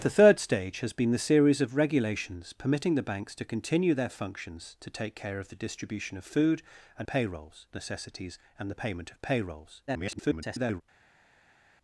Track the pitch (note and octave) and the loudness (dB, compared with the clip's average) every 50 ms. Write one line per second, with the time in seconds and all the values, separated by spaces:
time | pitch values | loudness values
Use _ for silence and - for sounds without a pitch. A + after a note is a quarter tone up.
0 | - C#3+ - - G#3 G#3 G3 - - - C3 G2+ F#2 F#2+ - - - A2 - - | -2 2 6 10 10 10 10 8 2 -2 0 0 0 -6 -6 -6 -6 -6 0 0
1 | A#2+ A#2 A#2+ A#2 - - D#3 D3+ C#3+ D3 C#3 C#3+ C#3+ A2+ B2+ C#3+ D3+ C#3+ D#3 C#3 | 2 2 2 0 2 4 6 8 8 6 6 4 2 0 2 0 0 2 2 2
2 | A2+ A2 G#2 G2 - - F#2 F2 E2 - - _ - C3 C#3+ C#3+ - F#3 D#3+ C3+ | 2 2 -2 -4 -6 -8 -10 -12 -12 -16 -16 _ 0 0 0 2 2 2 2 2
3 | G#2+ - G2+ G2 G#2 - - - - - A#2 A2 - - D#3 E3+ F#3 F3+ D3+ C3 | 0 -2 -6 -6 -6 -10 -10 -12 -8 -6 -6 -6 -2 0 2 4 4 4 4 2
4 | B2+ A2+ - - A2 F#2+ G2 - - - E2+ E2 - - - _ - F2+ - - | 0 -4 -4 -6 -8 -8 -8 -10 -12 -12 -12 -14 -14 -18 -18 _ -16 -14 -8 -8
5 | - - - - - G#2 G2 G2 F#2 - - - A2+ A2 - - - - A2 G2+ | -8 -8 -8 -10 -8 -6 -6 -6 -8 -10 -10 -8 -8 -8 -8 -10 -8 -8 -6 -8
6 | - - G2+ F#2+ - - - D3 D3+ D#3+ D#3+ E3 - - - - - - _ - | -8 -8 -10 -12 -12 -2 2 2 4 4 2 0 -4 -18 -20 -20 -20 -20 _ -10
7 | A2+ - - C#3 A#2+ G2 F2+ D#2 D#2 D#2 - - - _ - - - - G#2 - | -8 -4 -2 -2 -2 -2 -4 -10 -14 -16 -20 -20 -20 _ -14 -14 -10 -10 -10 -10
8 | - G2+ - - F#2+ F2 - - _ _ _ - G2+ G2 G2 - - A2+ F#2 F2 | -10 -14 -12 -12 -12 -12 -12 -16 _ _ _ -10 -10 -10 -8 -6 -6 -6 -6 -6
9 | E2+ - - _ - - C#3 A#2+ G2+ F2+ D#2+ D2+ D#2 - - - _ - C3 E2 | -10 -14 -16 _ -4 -2 -2 -2 -2 -4 -10 -14 -16 -20 -20 -18 _ -8 -6 -6
10 | E2+ G2+ - - - D3 - D#2+ D#2 - - - B2+ A#2 G#2 F2 _ _ _ _ | -6 -8 -8 -4 -2 -2 -2 -2 -6 -8 -6 -4 -2 -2 -2 -4 _ _ _ _
11 | _ _ _ _ _ _ _ _ _ _ _ _ _ _ _ _ | _ _ _ _ _ _ _ _ _ _ _ _ _ _ _ _